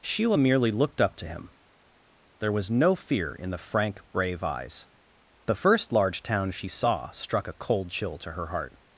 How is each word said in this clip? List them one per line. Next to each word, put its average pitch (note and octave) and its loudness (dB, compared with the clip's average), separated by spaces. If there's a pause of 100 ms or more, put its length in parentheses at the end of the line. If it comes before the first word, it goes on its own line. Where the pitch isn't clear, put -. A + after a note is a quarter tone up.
Sheila A3 2
merely C3 6
looked A2+ 0
up G2 2
to E2+ -10
him; E2 -12 (920)
there G#2+ 2
was G#2 0
no D3 4
fear F2+ -2
in F2+ -8
the F2+ -4
frank, G#2+ -2
brave F#2 -2
eyes. B1+ -6 (600)
The A2 2
first G#3 2
large G2 2
town G2 -2
she - -8
saw F#2 -2
struck - -4
a F2+ -10
cold F#2+ -2
chill E2 -6
to E2 -10
her E2+ -6
heart. D#2+ -6 (240)